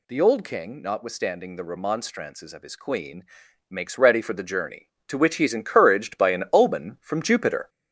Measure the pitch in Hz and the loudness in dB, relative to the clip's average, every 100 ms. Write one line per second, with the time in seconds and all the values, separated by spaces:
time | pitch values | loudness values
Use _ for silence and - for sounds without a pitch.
0 | _ 127 190 262 - 104 85 117 85 107 | _ 2 4 4 -2 -10 -10 -10 -6 -6
1 | 113 - 101 87 92 87 85 87 98 110 | -8 -6 -4 -4 -10 -10 -10 -6 -4 -4
2 | - - 76 - 80 78 71 - - - | -6 -12 -14 -16 -18 -18 -18 -14 -6 -4
3 | 71 85 - - _ _ _ 92 87 - | -6 -16 -18 -20 _ _ _ -10 -8 6
4 | 127 113 107 92 90 92 78 - _ _ | 6 6 -2 -6 -4 -4 -6 -12 _ _
5 | - 135 160 160 139 113 104 233 156 98 | -10 0 0 2 -2 -2 2 4 6 4
6 | 110 - 95 90 - 180 233 71 80 120 | -2 0 2 2 2 4 4 0 -8 -16
7 | - 156 - 240 117 71 - _ _ | -8 -6 0 0 0 -4 -8 _ _